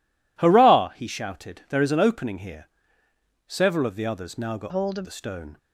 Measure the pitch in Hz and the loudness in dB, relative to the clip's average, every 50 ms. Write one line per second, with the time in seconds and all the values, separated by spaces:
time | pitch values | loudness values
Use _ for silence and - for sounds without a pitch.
0 | _ _ _ _ _ _ _ - 165 170 185 226 254 240 175 120 92 90 - - | _ _ _ _ _ _ _ 2 4 6 8 8 8 8 8 6 4 -2 -10 -12
1 | 123 107 - - 117 98 92 - - 101 87 - _ _ - 139 143 139 151 156 | -12 -12 -8 -8 -8 -10 -10 -12 -16 -18 -18 -18 _ _ 0 0 0 2 2 2
2 | 196 233 226 - 135 117 98 90 101 95 78 78 - _ _ _ _ _ _ _ | 2 2 0 -2 -8 -8 -8 -10 -12 -14 -14 -16 -18 _ _ _ _ _ _ _
3 | _ _ _ _ _ _ _ _ _ _ - - 180 196 170 165 135 113 92 104 | _ _ _ _ _ _ _ _ _ _ -2 0 0 0 2 0 -2 -2 -4 -4
4 | 110 110 110 92 92 - - - 117 113 113 104 107 101 185 185 196 196 190 196 | -6 -6 -6 -6 -10 -12 -10 -8 -8 -8 -8 -8 -10 -6 -6 -4 -4 -4 -6 -8
5 | 190 - - - - 113 95 87 80 76 78 _ _ _ | -12 -12 -16 -12 -12 -10 -10 -10 -12 -14 -18 _ _ _